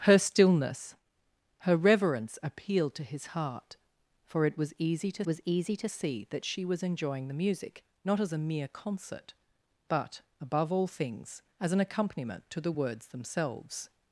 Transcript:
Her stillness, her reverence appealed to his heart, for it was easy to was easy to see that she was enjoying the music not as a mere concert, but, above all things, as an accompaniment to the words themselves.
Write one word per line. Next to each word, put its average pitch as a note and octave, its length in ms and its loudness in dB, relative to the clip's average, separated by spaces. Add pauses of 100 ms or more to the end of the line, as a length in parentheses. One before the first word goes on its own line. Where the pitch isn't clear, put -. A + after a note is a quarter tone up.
Her G3 120 10
stillness, F#3 760 4 (640)
her F3+ 180 4
reverence E3 640 4
appealed D#3+ 540 -2
to D#3 80 -8
his - 340 -8
heart, C#3 400 -6 (480)
for D#3 220 2
it D3+ 100 0
was D3+ 220 -2
easy E3 320 0
to - 140 -6
was D#3+ 200 0
easy F3+ 300 0
to - 120 -6
see C3 440 -4
that - 160 -6
she - 180 -6
was F3+ 180 -2
enjoying C#3+ 460 -4
the C#3 60 -8
music F3+ 500 -4 (180)
not G3 160 0
as G3+ 140 -2
a D#3+ 60 -2
mere D#3 300 -2
concert, - 680 -10 (560)
but, - 320 -2 (180)
above D3+ 320 -2
all F#3 160 0
things, - 540 -8 (180)
as F3 140 0
an G3 80 4
accompaniment F3 680 -4
to E3 140 -8
the E3+ 100 -2
words B2+ 380 -4
themselves. - 800 -6 (240)